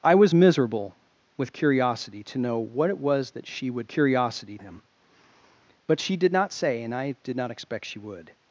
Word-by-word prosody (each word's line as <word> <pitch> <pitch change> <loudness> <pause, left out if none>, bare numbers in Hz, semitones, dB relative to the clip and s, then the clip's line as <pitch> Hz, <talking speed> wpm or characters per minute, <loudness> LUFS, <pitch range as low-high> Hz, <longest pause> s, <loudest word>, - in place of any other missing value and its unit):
I 165 +2 +7
was 200 -2 +7
miserable 125 - +4 0.4
with 130 -3 -5
curiosity 125 -7 0
to 130 - -11
know 120 -2 -1
what 120 - -1
it 200 - -3
was 140 -2 -1
that - - -14
she 130 - -6
would 120 -1 -8
curiosity 125 -7 0
him, 100 -4 -19 1.0
but 160 - +2
she 190 - -1
did 185 0 +2
not 190 +1 +2
say, 115 - -2
and 115 +1 -7
I 135 +1 -5
did 130 -1 -7
not 125 -2 -4
expect 115 -1 -10
she 105 - -10
would. 100 -6 -15
125 Hz, 190 wpm, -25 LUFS, 115-150 Hz, 1.0 s, I